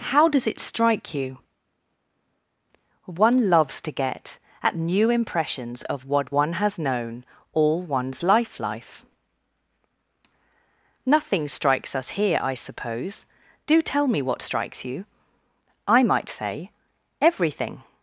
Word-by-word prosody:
"How 295 Hz, +5 st, +6 dB
does 280 Hz, -7 st, +1 dB
it 220 Hz, -, -2 dB
strike 230 Hz, -6 st, +2 dB
you? 130 Hz, -2 st, -5 dB, 1.7 s
One 215 Hz, +4 st, +3 dB
loves 160 Hz, -5 st, +3 dB
to 155 Hz, -, -5 dB
get 135 Hz, -3 st, -5 dB, 0.2 s
at -, -, +2 dB
new 185 Hz, +8 st, +2 dB
impressions 155 Hz, -, -2 dB
of 135 Hz, -2 st, -6 dB
what 140 Hz, 0 st, -1 dB
one 145 Hz, +4 st, +1 dB
has 205 Hz, +1 st, -1 dB
known 125 Hz, -4 st, -4 dB, 0.3 s
all 155 Hz, +2 st, +2 dB
one's 130 Hz, -3 st, -3 dB
life 220 Hz, +6 st, +2 dB
life. -, -, -8 dB, 2.0 s
Nothing 260 Hz, -, +2 dB
strikes 135 Hz, -1 st, +2 dB
us 130 Hz, -, -4 dB
here, 200 Hz, -4 st, +1 dB
I 135 Hz, 0 st, -2 dB
suppose. 120 Hz, -, -4 dB, 0.4 s
Do 320 Hz, +1 st, +5 dB
tell 290 Hz, -1 st, +1 dB
me 225 Hz, -, +1 dB
what 130 Hz, -1 st, -3 dB
strikes -, -, -2 dB
you." 130 Hz, +10 st, -7 dB, 0.8 s
"I 250 Hz, +1 st, +6 dB
might -, -, +1 dB
say, -, -, -4 dB, 0.5 s
everything." 175 Hz, -, +1 dB
165 Hz, 125 wpm, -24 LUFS, 135-225 Hz, 2.0 s, How